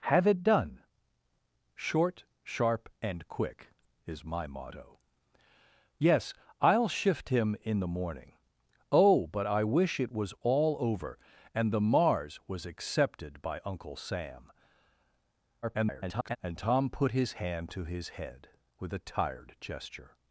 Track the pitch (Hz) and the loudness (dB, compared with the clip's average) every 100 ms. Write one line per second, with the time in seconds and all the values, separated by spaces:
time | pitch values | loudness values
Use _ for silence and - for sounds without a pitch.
0 | - 156 190 190 180 196 80 64 _ _ | 4 4 4 2 4 4 2 -10 _ _
1 | _ _ _ _ _ _ _ - - 156 | _ _ _ _ _ _ _ -10 -2 0
2 | 175 - _ _ - - 117 113 - _ | 0 -2 _ _ -12 0 2 2 -6 _
3 | 107 90 - - 85 - - _ _ _ | -4 -4 -8 -4 -4 -4 -20 _ _ _
4 | - 76 78 85 76 67 64 - 60 - | -12 -10 -6 -4 -4 -8 -12 -14 -18 -20
5 | _ _ _ _ _ _ _ _ _ _ | _ _ _ _ _ _ _ _ _ _
6 | 160 143 - - - _ 147 214 220 - | 4 4 0 -16 -20 _ 4 6 2 2
7 | 202 160 - 127 110 104 113 107 90 87 | 0 0 0 2 2 0 0 0 0 -2
8 | 87 69 71 _ _ _ _ _ _ 151 | -4 -6 -14 _ _ _ _ _ _ 6
9 | 202 165 82 104 104 104 107 143 180 - | 8 6 2 -2 0 2 4 2 2 0
10 | 123 113 101 - 120 135 156 151 120 107 | -2 -2 -4 -2 0 2 2 2 -2 -2
11 | 67 - - - - 113 113 107 107 139 | -6 -10 -20 -20 -8 -2 0 2 4 6
12 | 170 98 76 - - 92 87 80 - - | 4 2 -2 -12 -8 -8 -8 -10 -4 0
13 | 139 - 76 71 82 76 98 95 80 69 | 0 0 -12 -8 -6 -6 -6 -8 -8 -12
14 | - 92 76 65 67 _ _ _ _ _ | -6 -6 -6 -12 -20 _ _ _ _ _
15 | _ _ _ _ _ _ 117 110 110 - | _ _ _ _ _ _ -4 0 0 -2
16 | 92 101 - 120 90 85 110 127 135 - | -6 -6 -6 -6 -6 -4 0 0 0 0
17 | 139 123 123 - 90 85 85 95 80 87 | 0 2 -2 -4 -4 -4 -6 -8 -6 -6
18 | 85 - 71 64 - _ _ _ 90 95 | -8 -10 -10 -12 -20 _ _ _ -8 -8
19 | - - 78 64 - - - 76 - - | -4 -2 -2 -4 -16 -16 -10 -10 -10 -16
20 | 73 _ _ | -18 _ _